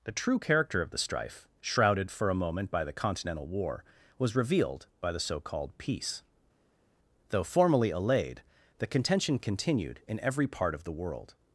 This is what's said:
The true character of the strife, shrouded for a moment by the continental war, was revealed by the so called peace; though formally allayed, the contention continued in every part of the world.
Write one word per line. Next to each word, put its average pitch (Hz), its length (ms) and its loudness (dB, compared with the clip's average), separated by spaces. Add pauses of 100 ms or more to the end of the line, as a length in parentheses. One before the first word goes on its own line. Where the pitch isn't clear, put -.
The - 80 -6
true 247 280 0
character 156 420 2
of 78 80 -2
the - 80 -6
strife, - 500 -6 (120)
shrouded 101 500 4
for 101 220 0
a 92 40 4
moment 90 360 -2
by 85 120 0
the 73 100 -4
continental 87 520 -4
war, 85 380 -4 (340)
was 117 180 0
revealed 123 520 0 (120)
by 87 120 -2
the 85 80 -4
so 78 200 -2
called 73 380 -6
peace; - 460 -6 (1040)
though 95 160 0
formally 147 460 4
allayed, 90 520 0 (360)
the 113 100 -4
contention 147 500 2
continued 98 680 -2
in - 100 -4
every 135 300 0
part 85 260 -2
of 76 80 -10
the 85 80 -8
world. 78 460 -8 (180)